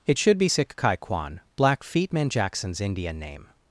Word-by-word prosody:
It 145 -3 +3
should 210 -2 +5
be 190 -1 +4
Sik 150 -5 +1
kai' 115 -8 +2
kwan 80 -1 -7 0.2
(Blackfeet 140 +7 +2
Man), 150 -4 +1
Jackson's 95 -4 -3
Indian 95 -5 -5
name. 75 -1 -13
100 Hz, 180 wpm, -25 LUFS, -, 0.2 s, should